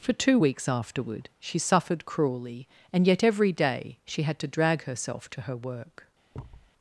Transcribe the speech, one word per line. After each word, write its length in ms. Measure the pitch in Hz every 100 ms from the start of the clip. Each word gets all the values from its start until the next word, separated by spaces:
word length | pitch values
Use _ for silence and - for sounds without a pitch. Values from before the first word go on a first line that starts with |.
For 120 | -
two 260 | 233 - 254
weeks 320 | 151 127 -
afterward 580 | 123 117 - 117 107 - _
she 180 | - 170
suffered 460 | - 180 - 165
cruelly, 640 | - - 143 123 123 120 - _ _
and 120 | 180
yet 160 | 185 185
every 300 | 226 208 202
day 480 | 170 143 120 - 127
she 180 | - -
had 160 | 156 151
to 80 | 147
drag 360 | 156 160 160
herself 460 | 139 120 - 117 -
to 100 | -
her 160 | - 123
work. 520 | 127 123 - - - _ _ 135 - - _ _